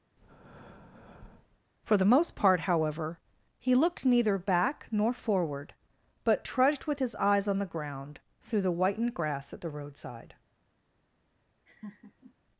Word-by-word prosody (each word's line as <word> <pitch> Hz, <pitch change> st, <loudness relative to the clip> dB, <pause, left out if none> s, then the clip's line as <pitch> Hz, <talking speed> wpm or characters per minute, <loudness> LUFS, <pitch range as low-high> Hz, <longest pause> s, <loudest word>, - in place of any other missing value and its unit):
For 210 Hz, -2 st, +3 dB
the 190 Hz, +2 st, +4 dB
most 290 Hz, +8 st, +4 dB
part, 185 Hz, -3 st, +4 dB
however, 160 Hz, -2 st, -1 dB, 0.4 s
he 255 Hz, 0 st, +2 dB
looked 325 Hz, +3 st, +2 dB
neither 240 Hz, -5 st, +4 dB
back 195 Hz, +10 st, 0 dB
nor 215 Hz, +1 st, +1 dB
forward 175 Hz, -, -3 dB, 0.5 s
but -, -, +2 dB
trudged 275 Hz, +3 st, +1 dB
with 290 Hz, -2 st, -2 dB
his 255 Hz, -3 st, -1 dB
eyes 200 Hz, 0 st, +2 dB
on 195 Hz, 0 st, 0 dB
the 200 Hz, -, -1 dB
ground 150 Hz, -4 st, -8 dB, 0.2 s
through 215 Hz, -4 st, -1 dB
the 185 Hz, -2 st, 0 dB
whitened 200 Hz, +7 st, 0 dB
grass 145 Hz, -4 st, -4 dB
at -, -, -15 dB
the 165 Hz, -, -5 dB
roadside. 145 Hz, -5 st, -11 dB
195 Hz, 125 wpm, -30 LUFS, 160-240 Hz, 0.5 s, the